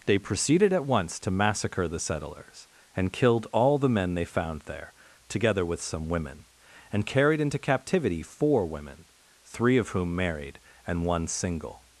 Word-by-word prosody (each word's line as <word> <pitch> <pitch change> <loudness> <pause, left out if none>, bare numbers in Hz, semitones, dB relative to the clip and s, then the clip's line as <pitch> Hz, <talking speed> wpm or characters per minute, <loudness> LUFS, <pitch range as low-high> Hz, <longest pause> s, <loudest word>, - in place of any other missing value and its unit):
They 100 - +5
proceeded 145 - +3
at 180 -7 +1
once 100 - 0
to 105 - -4
massacre 105 +2 0
the - - -7
settlers, - - -7 0.3
and 95 0 -2
killed 115 -3 +3
all 130 +6 +5
the 140 -1 +2
men 95 -6 +1
they 85 0 -2
found 80 -6 -5
there, - - -12 0.3
together - - +1
with 85 -1 -5
some 80 0 -6
women, 80 -5 -5 0.5
and 105 +1 -1
carried 145 +6 +4
into 145 -1 -1
captivity 130 - 0
four 150 - +1
women, 75 0 -12 0.4
three 125 +2 +2
of 110 - 0
whom 90 -2 -3
married 80 -6 -4 0.3
and 85 0 -3
one 85 -1 -1
single. 85 -6 -5
95 Hz, 165 wpm, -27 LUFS, 85-130 Hz, 0.5 s, They